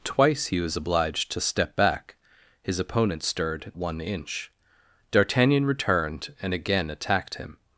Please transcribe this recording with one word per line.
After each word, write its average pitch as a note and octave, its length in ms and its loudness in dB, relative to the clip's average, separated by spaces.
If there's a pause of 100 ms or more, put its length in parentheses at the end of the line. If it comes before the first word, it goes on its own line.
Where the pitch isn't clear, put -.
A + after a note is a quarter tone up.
Twice C#3 440 2
he F2+ 120 0
was E2 160 -2
obliged D#2+ 560 0
to - 80 -6
step - 360 -2
back; - 400 0 (460)
his F2+ 180 -4
opponent F#2+ 440 -2
stirred D#2+ 540 -4
one E2 240 -4
inch. E2 500 -8 (600)
D'Artagnan C3 540 4
returned F2 760 0
and F#2+ 120 -2
again F2+ 360 -2
attacked F2+ 460 -2
him. - 240 -12 (180)